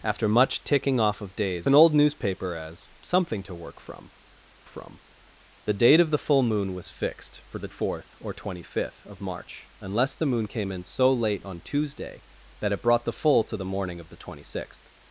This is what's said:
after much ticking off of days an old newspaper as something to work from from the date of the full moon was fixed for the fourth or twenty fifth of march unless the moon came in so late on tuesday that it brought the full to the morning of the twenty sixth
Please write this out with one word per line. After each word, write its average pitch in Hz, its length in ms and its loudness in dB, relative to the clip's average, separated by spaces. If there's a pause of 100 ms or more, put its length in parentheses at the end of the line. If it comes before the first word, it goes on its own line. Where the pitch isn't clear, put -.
after 107 240 0
much 113 360 2
ticking 135 360 0
off 107 220 0
of 98 140 -10
days 92 320 -2
an 139 80 6
old 156 180 8
newspaper 107 600 0
as 80 320 -10 (120)
something 139 440 0
to 92 100 -10
work 82 260 -10
from - 300 -14 (580)
from - 320 -14 (680)
the 104 80 0
date 123 260 6
of 160 120 4
the 147 80 0
full 139 240 2
moon 104 280 0
was 90 200 -8
fixed - 560 -8
for 110 100 -10
the 95 100 -6
fourth 92 540 -4
or 104 120 -6
twenty 90 300 -8
fifth - 420 -4
of 101 140 -14
march - 500 -8 (120)
unless 107 340 -2
the 156 140 0
moon 117 180 0
came 101 240 -4
in 92 140 -8
so 131 260 2
late 110 320 0
on 92 160 -10
tuesday 143 640 -6 (360)
that 101 120 -2
it 98 120 -4
brought 120 220 2
the 113 120 -4
full 135 280 4
to 92 120 -6
the 95 80 -4
morning 95 340 -4
of 82 100 -14
the 87 60 -16
twenty 73 280 -12
sixth - 480 -10 (180)